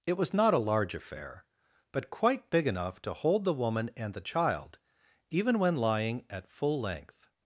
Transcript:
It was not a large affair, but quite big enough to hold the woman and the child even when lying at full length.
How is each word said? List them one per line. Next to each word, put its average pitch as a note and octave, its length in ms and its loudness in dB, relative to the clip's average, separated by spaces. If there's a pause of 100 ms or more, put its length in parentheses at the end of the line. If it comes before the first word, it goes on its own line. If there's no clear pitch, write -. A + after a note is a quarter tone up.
It F3 80 -2
was F3+ 200 0
not G#3+ 200 4
a D3 60 4
large G#2+ 360 2
affair, - 500 -12 (460)
but - 180 -4
quite - 400 0
big E3 180 2
enough F2+ 360 -4
to G2+ 100 -4
hold F#3+ 320 0
the F#3 80 2
woman A2+ 420 0
and G#2+ 180 -6
the F#2+ 80 -10
child G#2+ 580 -2 (520)
even A3 280 2
when F3+ 180 2
lying A2+ 520 0
at F#2+ 200 -10
full D3 300 -2
length. F2+ 500 -6 (160)